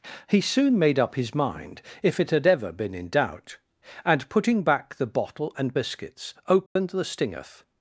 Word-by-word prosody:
He 205 -2 +4
soon 255 +6 +3
made 150 -4 +4
up 125 -4 +2
his 125 -2 -4
mind, 145 -3 -4 0.2
if - - +1
it 175 - +1
had 155 +2 +3
ever 185 0 +4
been 105 -4 -7
in 90 0 -9
doubt; - - -2 0.4
and 155 -5 +2
putting 215 0 +2
back 145 -6 +1
the 135 - -2
bottle 150 +6 -5
and 135 -2 -3
biscuits, - - -6
opened 190 0 +2
the 185 -1 -2
stingeth. - - -6
160 Hz, 175 wpm, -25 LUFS, 135-190 Hz, 0.4 s, He